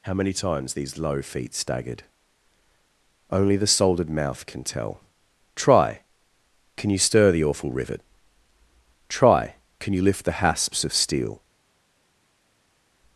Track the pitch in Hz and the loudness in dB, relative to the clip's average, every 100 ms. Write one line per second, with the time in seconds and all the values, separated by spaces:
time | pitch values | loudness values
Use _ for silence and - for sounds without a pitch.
0 | - 95 98 92 95 73 65 - 69 71 | -4 -2 -2 -2 -4 -4 -4 -8 -8 -6
1 | 78 69 67 - 64 - - 62 58 58 | -4 -4 -6 -10 -8 -8 -6 -6 -8 -14
2 | - _ _ _ _ _ _ _ _ _ | -16 _ _ _ _ _ _ _ _ _
3 | _ _ _ 98 101 101 101 - 98 87 | _ _ _ 0 2 2 2 2 2 2
4 | 80 78 71 69 - 64 64 65 53 50 | -2 -2 -4 -6 -14 -12 -10 -8 -8 -10
5 | _ _ _ _ _ - - 117 60 52 | _ _ _ _ _ -2 6 6 4 -4
6 | _ _ _ _ _ _ _ - 104 95 | _ _ _ _ _ _ _ -6 -2 0
7 | - 110 104 82 76 71 71 64 60 53 | 4 6 6 4 0 -2 -6 -6 -6 -10
8 | _ _ _ _ _ _ _ _ _ _ | _ _ _ _ _ _ _ _ _ _
9 | _ - 123 78 55 - _ _ - 95 | _ 4 6 6 0 -14 _ _ -4 2
10 | 98 95 - 80 87 82 - - 73 - | 2 2 -4 0 0 0 -4 -4 -4 -2
11 | - 73 55 52 _ _ _ _ _ _ | -2 -2 -4 -8 _ _ _ _ _ _
12 | _ _ _ _ _ _ _ _ _ _ | _ _ _ _ _ _ _ _ _ _
13 | _ | _